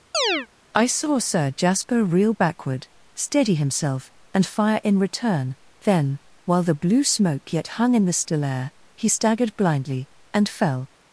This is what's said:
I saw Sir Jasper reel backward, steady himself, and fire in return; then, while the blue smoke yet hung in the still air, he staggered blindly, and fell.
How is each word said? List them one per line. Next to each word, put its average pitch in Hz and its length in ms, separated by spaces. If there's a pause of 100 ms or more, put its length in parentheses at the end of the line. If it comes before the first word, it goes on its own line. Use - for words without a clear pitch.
(720)
I 220 120
saw 294 340
Sir 147 300
Jasper 190 520
reel 196 300
backward, 151 560 (300)
steady 220 400
himself, 139 560 (240)
and 190 100
fire 214 380
in 202 160
return; 170 560 (240)
then, 143 400 (260)
while 180 160
the 170 140
blue 196 260
smoke 175 500
yet - 280
hung 247 160
in 208 100
the 175 60
still 151 320
air, 131 280 (240)
he 220 120
staggered 220 500
blindly, 139 540 (240)
and 208 120
fell. 135 440 (220)